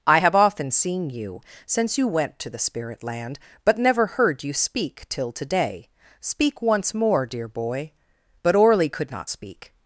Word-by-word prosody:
I 155 +1 +8
have 175 +3 +4
often 200 -9 +4
seen 180 +4 0
you 105 -7 -10 0.3
since 230 +3 0
you 265 - +3
went 160 - -2
to - - -8
the 120 - -12
spirit 115 0 -4
land, 120 +3 -8 0.3
but 215 +2 +4
never 240 -2 +4
heard 150 -6 +1
you 145 0 -5
speak 140 - -2
till 125 -3 -4
to 145 - -7
day. 185 +6 -2 0.3
Speak 290 -5 -1
once 215 -2 +1
more, 215 - +2
dear 115 -1 -8
boy!" 120 +7 -6 0.5
But 175 +2 +3
Orley 210 -6 +6
could - - -6
not - - -8
speak. - - -11
160 Hz, 185 wpm, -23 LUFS, -, 0.5 s, I